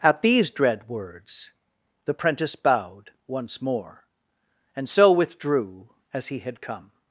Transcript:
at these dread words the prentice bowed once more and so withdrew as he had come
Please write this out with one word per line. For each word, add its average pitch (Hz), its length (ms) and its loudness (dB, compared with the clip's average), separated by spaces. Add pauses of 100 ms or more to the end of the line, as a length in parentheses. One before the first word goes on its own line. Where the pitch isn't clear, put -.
at 156 200 4
these 226 260 4
dread 110 400 0
words 95 600 -12 (540)
the 147 100 -2
prentice 156 400 -2
bowed 104 560 -2 (160)
once 131 340 -8
more 123 460 -6 (680)
and 135 140 -8
so 202 220 6
withdrew 139 760 -2 (220)
as 131 180 -8
he 135 100 -8
had 113 200 -12
come 101 320 -14 (180)